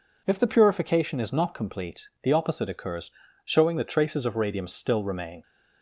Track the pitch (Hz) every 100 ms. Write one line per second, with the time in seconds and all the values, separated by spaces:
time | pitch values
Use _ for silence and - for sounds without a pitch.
0 | _ _ - 196 226 233 214 185 160 170
1 | 156 131 107 139 180 - 98 - 90 -
2 | - _ 127 156 160 - 95 90 95 85
3 | - _ _ _ - - 160 165 117 -
4 | 151 151 120 110 104 98 90 - - 110
5 | 98 92 85 85 _ _ _ _